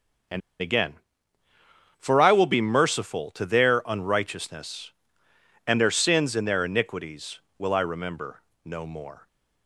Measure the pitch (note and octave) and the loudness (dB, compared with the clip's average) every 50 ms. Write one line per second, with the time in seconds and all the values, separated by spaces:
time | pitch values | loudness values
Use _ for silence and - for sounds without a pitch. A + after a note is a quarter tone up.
0 | _ _ _ _ _ _ F#2 F#2 _ _ _ - F#2 F2 A#2+ A#2 F#2+ D2 D2 - | _ _ _ _ _ _ -10 -10 _ _ _ -8 -4 -2 0 0 0 -2 -6 -16
1 | _ _ _ _ _ _ _ _ _ _ _ _ _ _ _ _ _ _ _ _ | _ _ _ _ _ _ _ _ _ _ _ _ _ _ _ _ _ _ _ _
2 | - - C3+ C#3 D#3 F#3 G#3+ G3 F#3 D3 C#3 A#2+ A2 G#2+ A2+ C3+ E3 D#3+ - - | -2 2 4 6 8 8 8 6 4 4 2 0 0 2 2 2 2 2 0 -6
3 | G2+ - - F2 D2 - _ - G#2 F2 A2 A#2+ B2+ B2+ B2 A#2+ - A#2+ A2 G2+ | -6 -6 -8 -8 -8 -8 _ -8 -4 0 2 4 4 4 2 0 0 -4 -6 -4
4 | F2+ G2 G2+ G#2 G2+ - - F2+ - - E2+ D#2 D2+ - - - - - _ _ | -2 0 0 0 0 -4 -8 -12 -12 -12 -12 -14 -14 -14 -14 -14 -16 -18 _ _
5 | _ _ _ _ _ _ _ _ _ _ _ _ _ - A#2 A#2 A#2 G#2+ - - | _ _ _ _ _ _ _ _ _ _ _ _ _ 0 2 4 4 2 2 2
6 | - E3+ E3+ D#3+ D3+ C3 A2+ A2+ G#2+ G#2+ G2+ F#2 F2+ F2+ F#2+ A2+ A#2 - - F2+ | 2 2 2 2 2 0 -2 -2 -2 0 0 0 0 0 0 -2 -2 -2 -8 -10
7 | E2 D#2+ D2+ D2 - - - - _ _ _ _ G2 F#2+ G2 F#2+ F#2 E2+ E2 E2+ | -10 -12 -14 -16 -16 -16 -18 -18 _ _ _ _ -2 0 0 0 0 -2 -4 -6
8 | F2 F2+ E2+ D#2 D2+ C2+ - - _ _ _ _ _ D#2+ E2+ E2 E2 D#2+ D#2+ D#2+ | -6 -8 -8 -8 -12 -14 -14 -18 _ _ _ _ _ -10 -10 -10 -10 -10 -12 -12
9 | D2 C#2 C#2 - - _ _ _ _ _ _ _ _ | -14 -14 -16 -20 -20 _ _ _ _ _ _ _ _